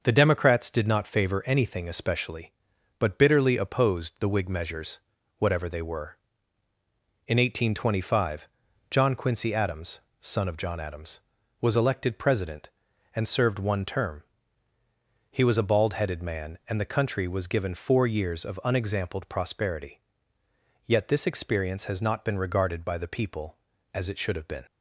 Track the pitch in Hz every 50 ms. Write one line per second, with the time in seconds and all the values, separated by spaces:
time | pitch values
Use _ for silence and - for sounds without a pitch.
0 | _ 127 113 139 147 156 147 - - 139 123 120 - - - 117 107 110 110 107
1 | 101 - - 110 98 92 98 98 - 131 135 143 120 - - 92 87 85 85 -
2 | - 95 87 - - - 82 82 - - _ _ _ _ _ _ _ _ _ _
3 | 123 107 - _ 143 143 151 147 135 131 123 110 98 - - - 123 107 92 87
4 | 85 - _ _ 107 101 101 101 92 92 92 87 85 82 82 80 78 - - -
5 | _ _ _ _ _ _ _ _ 107 101 95 87 87 87 80 85 82 80 82 78
6 | 76 - - _ _ _ _ _ _ _ _ _ _ _ _ _ _ _ _ _
7 | _ _ _ _ _ - 117 120 123 123 - - 120 110 104 - - 117 104 95
8 | 92 - 113 107 92 80 76 78 - _ _ _ _ _ _ _ _ _ - 135
9 | 131 135 127 - - 131 120 - - 113 104 110 104 90 78 78 85 - - -
10 | _ _ _ _ - - - 107 98 92 82 78 - 87 85 82 78 76 73 76
11 | 76 - - - _ _ _ _ _ _ _ _ - 120 104 117 113 131 131 -
12 | - 127 110 _ - 143 135 107 90 78 76 76 - - _ _ _ _ _ _
13 | _ _ _ 113 113 - - - 123 117 101 101 95 101 101 98 95 - - 139
14 | 120 85 76 76 _ _ _ _ _ _ _ _ _ _ _ _ _ _ _ _
15 | _ _ _ _ _ _ _ - 127 123 110 110 104 95 107 104 110 110 - -
16 | 107 92 90 82 87 87 80 80 76 78 82 - _ - 110 107 104 - - 143
17 | 139 131 - - 92 90 90 95 90 90 - 107 95 92 90 - - - 131 127
18 | 127 120 110 107 98 87 85 98 - - 98 - - 123 127 131 113 101 104 101
19 | 90 - - 98 - _ - 95 90 - - - 107 95 82 78 - 71 - _
20 | _ _ _ _ _ _ _ _ _ _ _ _ _ _ _ _ _ - 113 110
21 | 101 - 147 147 - 185 - - - - 117 98 95 92 95 95 - - 101 90
22 | 107 110 110 - _ 113 101 95 95 90 87 98 95 90 87 85 85 90 87 85
23 | 85 85 - - 113 - - 78 78 80 _ _ _ _ _ _ _ _ - 98
24 | 90 92 98 - - - 92 80 78 - 78 67 62 _ _ _